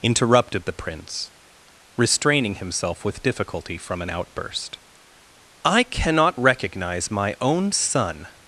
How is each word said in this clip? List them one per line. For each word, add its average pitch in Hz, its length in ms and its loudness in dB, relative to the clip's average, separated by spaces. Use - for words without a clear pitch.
interrupted 117 640 4
the 90 80 -2
prince, - 580 -10
restraining 123 580 2
himself 87 500 -4
with 101 160 -2
difficulty 92 560 -4
from 90 240 -6
an 85 80 -6
outburst. - 720 -8
"I 214 200 4
cannot 160 580 2
recognize 92 720 0
my 101 300 0
own 180 320 2
son. 82 560 -2